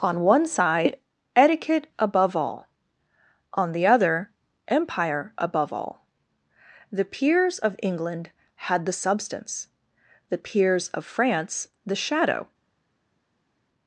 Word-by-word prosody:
On 175 0 0
one 220 - +6
side, 170 - +2 0.4
etiquette 310 +3 +5
above 190 -4 +2
all; 150 -3 -4 0.9
on 185 -4 0
the 170 +2 -1
other, 195 -5 +4 0.4
empire 190 - -1
above 165 -3 -1
all. - - -9 0.9
The 195 0 0
peers 350 - +2
of 215 -2 -2
England 170 -3 -4 0.4
had 180 -2 +1
the 185 - -2
substance, 190 +3 -4 0.6
the - - -2
peers 185 -4 +1
of - - -8
France 225 -8 -1 0.2
the 195 - -2
shadow. 305 +11 0
190 Hz, 110 wpm, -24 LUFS, 170-245 Hz, 0.9 s, one